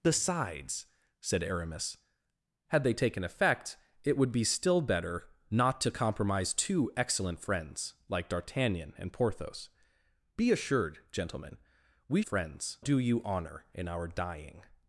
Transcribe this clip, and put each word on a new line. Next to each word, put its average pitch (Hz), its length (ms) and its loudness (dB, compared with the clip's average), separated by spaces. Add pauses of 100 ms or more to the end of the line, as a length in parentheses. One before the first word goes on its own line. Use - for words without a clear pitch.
"Besides," 120 840 0 (320)
said 90 240 0
Aramis, 82 540 -4 (680)
"had 151 160 2
they 123 100 4
taken 110 300 0
effect - 540 0 (260)
it 143 140 2
would 131 140 4
be 117 120 2
still 180 380 4
better 87 480 -2 (220)
not 123 300 4
to 131 100 2
compromise 101 640 0
two 165 420 2
excellent 95 460 -2
friends 82 540 -4 (120)
like 90 220 -2
D'Artagnan 92 680 -2
and - 140 -8
Porthos. - 580 -2 (680)
Be 240 140 4
assured, 120 480 2 (120)
gentlemen, 78 460 -6 (500)
we 202 180 2
friends 82 540 -4
do 139 180 2
you 120 260 4
honor 82 500 -4
in 90 140 -4
our 85 200 -4
dying. 85 580 -6 (240)